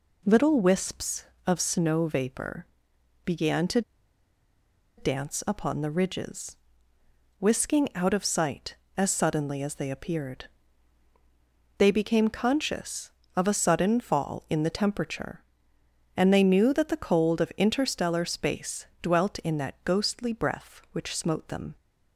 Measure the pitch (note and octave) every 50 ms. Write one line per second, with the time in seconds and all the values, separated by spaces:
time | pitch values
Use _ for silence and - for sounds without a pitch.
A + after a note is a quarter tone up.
0 | _ _ _ _ _ G3+ A3 A#3 C#4+ D#4 D#4 B3+ F3+ F3+ F#3+ - - - - -
1 | - - - - - - _ _ _ - F3+ - - - - F#3 E3 D#3 D#3 D#3+
2 | E3 D#3+ D#3 C#3 C3 B2+ _ - - - - - - _ _ _ _ _ _ _
3 | _ _ _ _ _ - F3 D#3 E3 D#3 D3 D3+ E3 F3+ - A#3+ A3+ _ _ _
4 | _ _ _ _ _ _ _ _ _ _ _ _ _ _ _ _ _ _ _ _
5 | - D3+ C3 C3+ C#3 D3+ - - - - G3+ - - D3 C#3 C#3+ D3 D3+ D3+ F3+
6 | F#3 F#3 - - - - - - - - - _ _ _ _ _ _ _ _ _
7 | _ _ _ _ _ _ _ _ F#3+ G3+ A#3 - - - D4+ D4 C#4+ - - F3
8 | F3+ F#3+ G#3 G3 - - - - E3 C#3+ - - _ - - _ _ _ _ -
9 | G3 F#3+ - - F#3 D#3+ D#3 D#3 D3 C#3 C#3+ C#3 C#3 C#3+ - - C#3+ C3+ C3+ -
10 | - - E3+ D#3+ C#3 C3 B2+ - - - _ _ _ _ _ _ _ _ _ _
11 | _ _ _ _ _ _ _ _ _ _ _ _ _ _ _ _ G3+ G3+ G3+ G#3+
12 | G3+ - A3+ A3 G#3+ G#3+ - - - A#3+ C#4 D4+ - - - - - - - -
13 | - - _ _ _ _ _ - F3+ G#3 G#3 - - F#3 E3 D#3+ F3 G3+ A3+ A#3+
14 | - - D#3+ C#3+ C3+ - - - _ _ D#3+ D#3 D3+ E3 - - G#3 G3+ G3+ -
15 | E3+ - - - - - - - _ _ _ _ _ _ _ _ _ _ _ _
16 | _ _ _ - F#3 F#3+ G3 G3 G3 F#3+ F#3 F#3+ G#3+ B3+ C#4+ - D#4 - E4 D#4
17 | - - F3+ E3 D#3+ E3 E3 E3 E3 D#3 - - G3 G#3+ - - C4+ - - -
18 | F#3 E3+ E3+ E3+ F3 - - - - D3 - - D#3 - - - - _ _ _
19 | - E3 F3 E3+ F#3 G3+ _ - - E3 D#3+ D3+ C#3 B2 - _ _ - F3+ G3+
20 | G#3 - - - A#3+ A#3+ A3+ _ D3+ C#3 - - - - - - - _ - -
21 | - - - - - E3+ D#3+ - - - - - - - D3+ _ _ _ _ _
22 | _ _ _